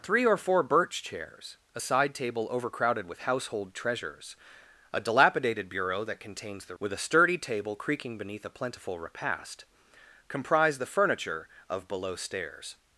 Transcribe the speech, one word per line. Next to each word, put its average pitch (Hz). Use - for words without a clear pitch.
Three 233
or 220
four 185
birch 143
chairs, -
a 117
side 139
table 120
overcrowded 120
with 85
household 117
treasures, 85
a 104
dilapidated 117
bureau 92
that 104
contains 101
the 90
with 101
a 95
sturdy 170
table 104
creaking 127
beneath 101
a 92
plentiful 120
repast, -
comprise 151
the 123
furniture 110
of 92
below 95
stairs. -